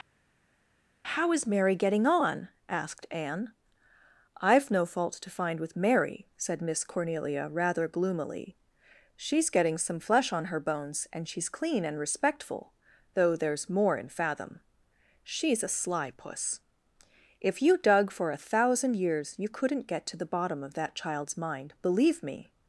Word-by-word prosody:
"How 335 +2 +2
is 310 -5 +2
Mary 195 -3 +3
getting 205 +5 +3
on?" 345 +3 +3 0.2
asked - - -5
Anne. 165 - -5 0.9
"I've 250 +7 +6
no 180 -4 +3
fault 175 0 -3
to 195 - -10
find 175 -4 -3
with 160 +2 -7
Mary," 215 +1 +2
said 175 -2 -4
Miss 160 -1 0
Cornelia 155 -5 -3
rather 170 +1 0
gloomily. 175 +2 -4 0.6
"She's 320 -9 +1
getting 165 -3 +3
some 170 +1 -1
flesh 235 +6 +3
on 165 -1 -1
her 165 -4 -3
bones 150 -1 -3
and 165 -1 -7
she's 170 +1 -3
clean 300 - -2
and 150 -1 -4
respectful, 280 - -1 0.4
though 175 -3 +4
there's 150 -1 -2
more 195 +1 +3
in - - -11
fathom. - - -4 0.6
She's 265 -9 0
a - - -3
sly - - 0
puss. - - -5 0.8
If 195 +6 -1
you 355 +6 +7
dug 200 - +6
for 175 -4 -2
a 145 - -5
thousand 245 - +3
years 160 -6 -1
you 205 - -3
couldn't 260 +3 -2
get - - -5
to - - -5
the 180 -3 -7
bottom 175 -5 -2
of 135 +1 -11
that 155 +1 -4
child's 145 -3 -4
mind, 155 -3 -6
believe 270 - +4
me! - - -10
180 Hz, 155 wpm, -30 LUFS, 160-225 Hz, 0.9 s, you